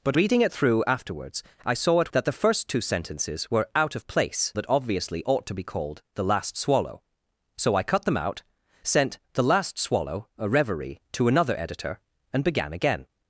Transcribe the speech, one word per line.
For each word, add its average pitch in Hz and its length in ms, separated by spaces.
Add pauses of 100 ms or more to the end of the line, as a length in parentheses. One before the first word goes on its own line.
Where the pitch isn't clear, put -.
But 135 140
reading 214 300
it 196 100
through 113 340
afterwards 76 560 (220)
I 123 80
saw 170 280
at 160 120
that 127 120
the 143 140
first - 300
two 123 120
sentences 82 720
were 110 240
out 156 200
of 120 120
place - 480
that - 160
obviously 110 540
ought 131 220
to 101 80
be 92 100
called 76 380 (140)
"The 101 80
Last 98 340
Swallow"; 98 440 (540)
so 107 200
I 95 160
cut 196 120
them 147 140
out, 80 240 (420)
sent - 360 (160)
"The 131 80
Last 170 340
Swallow: 87 500 (100)
A 107 120
Reverie" 98 500 (140)
to 120 140
another 131 300
Editor, 85 440 (320)
and 139 100
began 107 300
again. 87 320 (240)